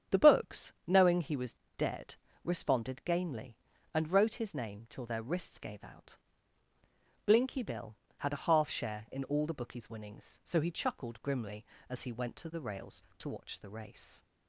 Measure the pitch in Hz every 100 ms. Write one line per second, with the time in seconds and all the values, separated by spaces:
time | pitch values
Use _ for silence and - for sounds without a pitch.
0 | _ 196 294 208 - - - _ - 190
1 | 180 175 - 143 123 - _ - 139 -
2 | - - _ _ - 175 - 127 117 127
3 | - 175 180 120 110 - _ _ _ 160
4 | 160 190 220 - 220 139 110 101 113 -
5 | 120 113 113 180 - - 110 107 113 107
6 | - - _ _ _ _ _ _ _ _
7 | _ _ - 226 262 269 202 113 107 104
8 | _ _ 143 131 - 160 151 - 113 107
9 | 110 135 135 147 151 160 120 123 - 110
10 | 107 101 - - - 170 165 - 262 -
11 | 117 - - 135 107 107 - - - 127
12 | 127 117 123 - 160 165 127 104 101 -
13 | _ _ 147 110 - - 101 110 107 -
14 | - - _ _